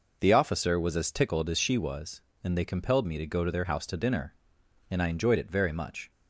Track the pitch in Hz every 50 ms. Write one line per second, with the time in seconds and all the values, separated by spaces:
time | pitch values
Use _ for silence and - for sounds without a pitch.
0 | _ _ _ _ 101 95 107 127 151 - - - - 87 87 87 82 87 76 85
1 | 82 - - - 143 - 87 80 80 82 82 - - - 127 117 82 67 67 73
2 | 78 - - - _ _ _ _ - 95 87 87 85 - 92 90 - - 127 135
3 | 117 85 78 76 80 76 - 87 85 87 80 87 87 - 76 73 - - - 82
4 | 95 123 127 82 67 - _ _ _ _ _ _ _ _ _ _ _ _ 95 90
5 | 87 85 82 82 107 120 117 85 67 - 92 98 98 85 76 82 76 - - -
6 | - - _ _ _